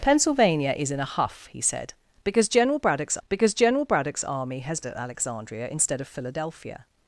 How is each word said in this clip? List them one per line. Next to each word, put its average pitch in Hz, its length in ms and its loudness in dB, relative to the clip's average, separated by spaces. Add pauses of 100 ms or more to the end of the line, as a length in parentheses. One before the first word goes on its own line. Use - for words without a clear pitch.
"Pennsylvania 240 720 4
is 143 140 -4
in 139 100 -4
a 139 60 -2
huff," - 460 -4
he 123 100 -12
said, 123 320 -4 (300)
"because 208 260 2
General 262 300 4
Braddock's 151 380 0 (100)
because 202 260 2
General 254 300 4
Braddock's 147 380 0
army 131 360 -6
has 156 260 -6
at 120 120 -8
Alexandria 117 720 -8
instead 147 320 -2
of 131 60 -8
Philadelphia. 139 800 -10 (240)